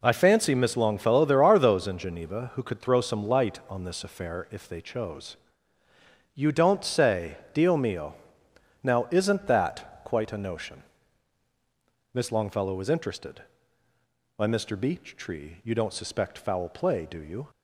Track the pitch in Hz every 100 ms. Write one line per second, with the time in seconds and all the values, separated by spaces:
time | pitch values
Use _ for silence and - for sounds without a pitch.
0 | 120 117 180 220 - 127 123 123 110 104
1 | 113 127 147 139 147 165 127 95 98 90
2 | 95 85 80 104 123 - - 117 - 123
3 | 113 110 104 131 113 - - 95 90 85
4 | 98 - 87 87 87 101 - 85 - 127
5 | 104 92 - - _ _ _ _ _ _
6 | _ _ _ - 147 151 170 196 - -
7 | 135 92 82 73 - 147 175 160 120 90
8 | 73 - - _ _ _ _ _ 131 120
9 | 123 175 190 196 - 117 87 - - -
10 | - 117 110 104 98 80 - - - _
11 | _ _ _ _ _ _ _ _ _ _
12 | _ 127 120 110 104 107 95 95 95 160
13 | 107 - - - - _ _ _ _ _
14 | _ _ _ - 107 113 - 101 131 175
15 | - - - 82 73 85 113 117 110 -
16 | - - 95 - - 92 87 - 180 113
17 | 80 82 76 98 147 _